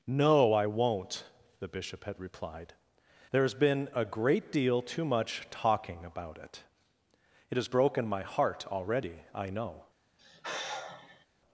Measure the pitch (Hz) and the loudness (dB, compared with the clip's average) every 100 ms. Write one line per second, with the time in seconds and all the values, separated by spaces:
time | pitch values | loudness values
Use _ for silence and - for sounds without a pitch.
0 | - 135 147 151 117 107 104 107 120 104 | -2 2 6 8 6 6 2 2 0 0
1 | 98 - - _ _ _ 95 95 - - | -4 -12 -12 _ _ _ -8 -8 -8 -10
2 | - 98 92 - 87 78 85 _ _ _ | -10 -8 -12 -8 -10 -10 -16 _ _ _
3 | _ _ - 131 131 110 147 139 135 123 | _ _ -2 2 2 4 2 2 -2 -4
4 | 107 110 120 202 - 156 127 123 123 - | -4 0 2 2 2 0 2 2 -2 -4
5 | 160 117 110 - - - 113 107 - 87 | 0 0 0 -8 -12 0 2 2 -2 -12
6 | 87 87 82 76 76 - - _ _ _ | -10 -10 -10 -12 -16 -18 -20 _ _ _
7 | _ _ _ _ _ 123 104 127 139 139 | _ _ _ _ _ -2 2 4 4 2
8 | 113 98 92 - 127 90 - 98 92 123 | -2 -4 -2 0 0 0 -6 -4 0 -2
9 | 98 80 - 104 98 98 110 78 - _ | -2 -12 -12 -8 -6 -6 -6 -10 -20 _
10 | _ _ - - - - - - - - | _ _ -20 -16 -10 -8 -8 -8 -10 -16
11 | - - _ _ _ | -20 -20 _ _ _